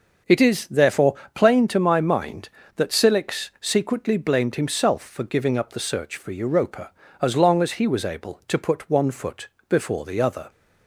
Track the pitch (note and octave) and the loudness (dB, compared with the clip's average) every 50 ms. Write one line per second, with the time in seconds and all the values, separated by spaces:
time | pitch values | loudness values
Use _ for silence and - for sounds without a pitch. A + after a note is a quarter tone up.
0 | _ _ _ _ _ - F#3 - C4 A#3+ G#3+ - - _ - C#3+ C#3+ C3+ - - | _ _ _ _ _ 2 4 6 6 4 4 0 -6 _ 2 2 2 4 4 4
1 | C#3+ C#3 - - - - _ - G#3+ A3+ B3 B3+ A#3 G#3+ - F#3+ F3+ F3 E3+ E3 | 2 2 2 0 -20 -18 _ 4 4 6 6 4 2 2 0 0 2 2 2 2
2 | D#3+ E3 E3+ A2+ D#2 C2+ - - - - _ - - - _ - D#3 - - - | 2 0 -2 -2 -4 -8 -12 -14 -16 -18 _ -20 -20 -16 _ -4 -4 -2 0 2
3 | - A3 G#3+ G3 E3+ - - - - - _ _ - - - G#3 G3+ - B3 B3 | 4 4 4 2 -2 -4 -10 -10 -10 -12 _ _ -8 0 0 0 0 0 -4 -4
4 | _ - A3 F#3 D3+ D#3 C#3 B2+ B2 A#2+ - - D3 C#3+ - - - A3 - - | _ -2 -2 0 0 0 2 2 0 0 -2 -4 -4 -4 -2 0 0 0 0 0
5 | - - - - A#2+ - - C#3 B2 C#3 B2+ A#2+ A#2+ _ - A#2+ - - - F#2+ | -6 -14 -10 -10 -8 -4 -2 -2 0 0 -2 -2 -4 _ -8 -8 -6 -4 -6 -6
6 | D#2 _ - - - - F#2+ F2+ A2 B2+ D3+ F3 B2+ - - - G2+ - _ _ | -6 _ -14 -14 -12 -12 -8 -6 -4 0 0 0 0 0 -6 -16 -16 -16 _ _
7 | - - - _ - C3 A#2 C#3+ E3+ F3 F3 E3+ F3 - - - A#3 A3 C#3 G2+ | -20 -20 -6 _ -4 -2 2 4 4 4 4 2 -2 -4 -2 -4 -2 -2 -2 -2
8 | A2 F#2 E2 D#2+ - G2+ F2 _ _ - - - - - D#3 - - _ D3+ C#3 | -4 -6 -8 -8 -12 -14 -14 _ _ -4 -4 -2 -2 -2 -4 -4 -2 _ 0 2
9 | C#3+ C3+ B2+ - - E2 - - - - _ _ _ _ F3+ D#3+ - - G#2+ E2+ | 2 0 -4 -4 -8 -10 -10 -10 -20 -20 _ _ _ _ -2 -2 -2 -4 -6 -6
10 | D2+ E2+ F#2 G#2 B2+ B2+ - E2+ D#2 - _ _ _ _ _ _ _ | -6 -6 -2 -2 -2 -2 -2 -6 -16 -16 _ _ _ _ _ _ _